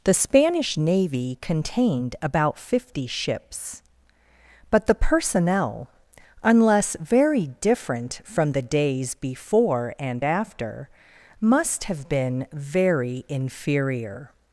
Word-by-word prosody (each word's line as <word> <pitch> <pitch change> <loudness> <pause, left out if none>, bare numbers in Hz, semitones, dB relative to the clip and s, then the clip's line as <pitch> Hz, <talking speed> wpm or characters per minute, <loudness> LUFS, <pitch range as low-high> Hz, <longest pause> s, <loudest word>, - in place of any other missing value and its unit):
The 190 - +5
Spanish 295 - +4
navy 155 -7 0
contained 160 - -1
about 150 0 +1
fifty 245 - -3
ships; 120 - -6 0.9
but 220 - +3
the 225 - +6
personnel, 195 - 0 0.5
unless 225 -3 +5
very 240 - +3
different 130 - -1
from 165 -9 -1
the 135 0 -1
days 130 -1 -1
before 130 - 0
and 130 -1 -4
after, 185 +8 -3 0.5
must 265 +9 +3
have 155 -10 -7
been 130 -2 -2
very 140 -4 -1
inferior. 130 -4 -4
155 Hz, 100 wpm, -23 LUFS, 130-215 Hz, 0.9 s, the